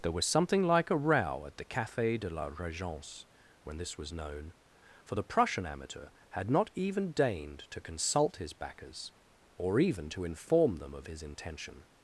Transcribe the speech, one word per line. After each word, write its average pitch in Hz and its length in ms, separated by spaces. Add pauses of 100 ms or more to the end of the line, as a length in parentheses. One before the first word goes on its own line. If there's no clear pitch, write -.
There 85 100
was 85 140
something 180 400
like 170 260
a 185 80
row 113 480
at 71 120
the - 80
Café 113 540
de 104 100
la 78 200
Régence 82 760 (380)
when 78 160
this - 180
was 78 160
known, 78 400 (500)
for - 120
the 104 100
Prussian 226 420
amateur 71 440 (220)
had 92 200
not 185 240
even 190 380
deigned 78 580
to - 80
consult - 580
his 87 160
backers, - 600 (440)
or 92 220
even 110 300
to 90 160
inform 95 540
them 71 140
of 69 140
his 80 160
intention. 76 600 (200)